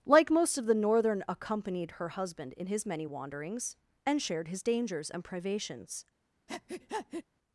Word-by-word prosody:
Like 305 +3 +10
most 325 -1 +6
of 265 - -2
the 230 - +7
northern 215 -2 +4
accompanied 185 -2 -3
her 170 -1 -5
husband 165 -8 -6
in 175 - -8
his 210 +2 -2
many 160 -4 -3
wanderings, 150 - -5 0.3
and 285 0 +3
shared 165 -3 -1
his 185 +3 -6
dangers 235 -10 0
and 175 0 -7
privations. 195 +3 -5
195 Hz, 145 wpm, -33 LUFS, 170-230 Hz, 0.3 s, Like